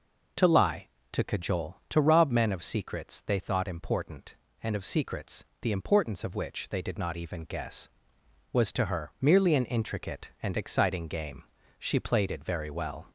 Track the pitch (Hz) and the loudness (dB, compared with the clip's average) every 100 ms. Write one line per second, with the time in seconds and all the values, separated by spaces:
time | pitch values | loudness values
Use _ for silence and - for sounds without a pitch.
0 | _ _ _ - 180 156 90 95 - _ | _ _ _ 2 6 6 4 -2 -14 _
1 | _ - - 98 85 87 80 - _ 156 | _ -4 -2 -2 0 -2 -2 -10 _ 2
2 | 143 165 151 120 110 92 - 110 - 87 | 6 6 6 4 2 0 0 -2 -4 -8
3 | - - - 101 - 95 92 87 - 104 | -6 -8 0 -2 2 -2 0 -6 -2 -2
4 | - 73 - - _ _ 113 104 - 160 | -2 -10 -14 -20 _ _ -4 -2 0 -2
5 | - 80 - - - _ 117 98 - 202 | -2 -6 -4 -6 -8 _ -2 -2 2 2
6 | - 98 95 98 80 - - 98 90 87 | 2 -4 -4 -4 -4 -6 -6 -4 -4 -4
7 | 87 82 85 85 80 82 - - - _ | -4 -4 -6 -8 -6 -8 -6 -8 -8 _
8 | _ _ _ _ _ 123 113 - 95 87 | _ _ _ _ _ 0 2 0 0 -2
9 | 76 _ 135 190 190 143 123 120 110 95 | -4 _ 4 6 6 2 2 -2 -2 -4
10 | - 71 - _ 104 95 - - 98 87 | -6 -8 -12 _ -4 -2 -2 2 2 0
11 | 82 82 76 67 - _ _ _ - 131 | -4 -6 -6 -10 -18 _ _ _ -2 -2
12 | - 113 98 78 - 85 76 78 78 71 | 2 0 2 -2 -2 -4 -4 -4 -4 -6
13 | - | -12